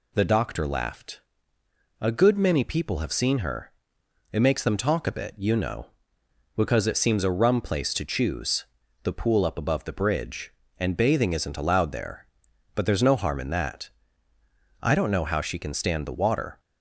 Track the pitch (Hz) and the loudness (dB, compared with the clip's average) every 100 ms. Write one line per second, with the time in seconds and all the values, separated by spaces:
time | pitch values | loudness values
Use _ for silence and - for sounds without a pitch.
0 | _ - 92 110 113 - 73 65 60 - | _ 0 4 2 2 -4 -2 -2 -4 -8
1 | - - _ _ _ _ _ _ _ _ | -18 -20 _ _ _ _ _ _ _ _
2 | 117 117 196 202 190 160 117 160 165 78 | -4 6 6 6 4 2 2 -2 -2 -4
3 | 78 - 127 135 82 58 - _ _ _ | -4 -2 0 0 -2 -6 -12 _ _ _
4 | _ _ _ 107 127 131 - 107 131 165 | _ _ _ 2 2 2 0 0 0 0
5 | - - 98 - 101 113 69 55 - _ | -2 -6 -10 -4 0 0 -2 -6 -12 _
6 | _ _ _ _ _ - 110 117 104 - | _ _ _ _ _ -2 2 2 2 0
7 | 120 107 92 90 117 123 - 73 67 - | 0 2 0 2 2 2 -2 -4 -4 -6
8 | 76 - 113 60 55 - - _ _ _ | -6 -2 -2 -2 -6 -6 -8 _ _ _
9 | - - 117 110 87 80 76 78 - - | -6 -2 2 2 2 -2 -2 -2 -4 -2
10 | 101 85 58 - - _ _ _ 92 87 | 0 0 -4 -10 -14 _ _ _ -2 2
11 | 120 151 104 82 78 71 76 92 82 65 | 2 2 2 0 -4 -4 2 2 2 -4
12 | 50 50 _ _ _ _ _ - 101 98 | -10 -14 _ _ _ _ _ -2 0 4
13 | 127 135 90 69 67 87 69 - - _ | 4 4 0 -2 -2 -2 -4 -6 -18 _
14 | _ _ _ _ _ _ _ _ - 151 | _ _ _ _ _ _ _ _ 0 0
15 | 139 98 78 80 - 85 76 71 92 80 | 2 0 0 -2 -4 -6 -6 -4 -2 -2
16 | 69 65 101 110 - - _ _ | -4 -2 0 0 -6 -12 _ _